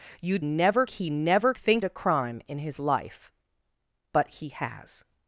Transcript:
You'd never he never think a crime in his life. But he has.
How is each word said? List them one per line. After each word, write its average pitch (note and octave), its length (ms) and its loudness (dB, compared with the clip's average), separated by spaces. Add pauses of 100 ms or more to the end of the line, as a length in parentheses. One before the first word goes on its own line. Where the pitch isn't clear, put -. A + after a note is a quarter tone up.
(200)
You'd F3+ 240 -2
never F3 480 2
he E3+ 200 -4
never F3+ 480 2
think A3+ 280 2
a F#3 60 -2
crime B2+ 560 -2
in C#3+ 120 -8
his D3 220 -8
life. C#3 520 -2 (800)
But D3 160 2
he - 220 -12
has. - 540 -10 (240)